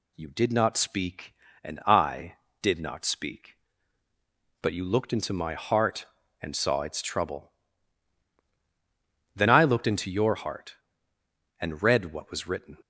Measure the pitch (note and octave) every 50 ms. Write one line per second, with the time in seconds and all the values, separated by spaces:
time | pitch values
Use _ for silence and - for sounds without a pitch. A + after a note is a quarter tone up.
0 | _ _ _ - D#2 C#2+ C#2 - A#2 B2 A#2 A#2 A2+ A2+ - - - - - G2
1 | F#2 F2+ - - - - _ _ _ - _ _ - - D#2 C2+ - - G#2+ G2
2 | D#2 D2 B1+ C2 D#2 F2 - _ _ _ _ _ - G2+ F2+ D#2+ D#2+ C#2+ A#1+ D#2
3 | - - - _ - D2 - - _ - _ _ _ _ _ _ _ _ _ _
4 | _ _ _ _ _ _ _ _ _ _ _ _ - E2+ E2+ F2 F#2 F2+ G2+ B2+
5 | - - B2 A2 - - G2+ F2+ E2 D#2+ D#2 - - - A2+ G#2+ A2 G2+ - -
6 | - _ _ _ _ _ _ _ - D#2 C#2+ - - F2 C#2 C#2+ D2 D#2+ - -
7 | - - - F#2+ E2+ D#2 D2 C#2+ - _ _ _ _ _ _ _ _ _ _ _
8 | _ _ _ _ _ _ _ _ _ _ _ _ _ _ _ _ _ _ _ _
9 | _ _ _ _ _ _ _ - G#2 G#2+ B2 D3 E3 C#3+ B2 A2+ - A#2+ G#2 F#2+
10 | - G2 F2+ G2+ G#2+ A2 G2+ - - D#2+ C#2 - - - - _ _ _ _ _
11 | _ _ _ _ _ _ _ _ _ _ _ _ F2 E2+ D#2 D2+ F#2+ A2+ B2 A#2
12 | F#2 D#2+ D#2 D2+ - - - - - F2 F#2 F#2 _ - - - -